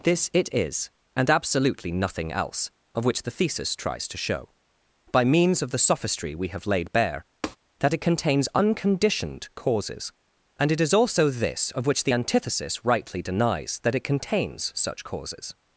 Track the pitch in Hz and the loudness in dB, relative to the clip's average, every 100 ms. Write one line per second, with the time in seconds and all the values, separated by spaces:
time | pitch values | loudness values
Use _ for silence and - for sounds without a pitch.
0 | - 170 - 170 - 123 80 73 - _ | 2 0 0 0 0 0 -2 -4 -10 _
1 | _ - 131 160 - 139 135 - 90 87 | _ -2 2 2 2 2 2 0 -4 -2
2 | 95 - 80 90 82 - - _ _ - | -2 -2 -4 -4 -4 -6 -10 _ _ -2
3 | 123 - - - 180 - - - - 60 | 0 -2 -6 -2 -2 -2 -6 -4 -6 -6
4 | - - - 78 - _ _ _ _ _ | -10 -8 -4 -4 -6 _ _ _ _ _
5 | _ 127 123 160 175 180 127 131 - 170 | _ 2 4 6 4 2 -2 0 2 2
6 | - - 80 78 90 90 101 98 85 117 | 0 -4 -6 -4 -4 -4 0 0 2 2
7 | 101 73 - _ - - _ _ 139 156 | 2 -2 -12 _ -12 -12 _ _ 0 2
8 | 170 170 165 139 135 - 208 220 202 190 | 2 2 2 2 2 2 2 2 2 4
9 | 208 - 78 67 - - - 110 - - | 2 2 -6 -8 -14 -4 0 0 -2 -10
10 | - _ _ _ _ - 147 156 156 202 | -12 _ _ _ _ -2 0 2 4 4
11 | 240 - 151 123 101 64 - - 127 135 | 4 4 2 2 -2 -2 -6 -2 0 0
12 | - 120 120 247 - - 71 - 117 117 | 2 0 2 0 0 -6 -4 -4 0 0
13 | - 92 87 95 117 85 64 - 117 123 | 0 -6 -2 2 2 2 -4 -2 0 0
14 | - 139 - 208 95 - - - - - | 0 -2 0 -2 -2 -6 -8 -6 -6 -8
15 | - 80 67 - - - _ | -8 -8 -8 -12 -16 -18 _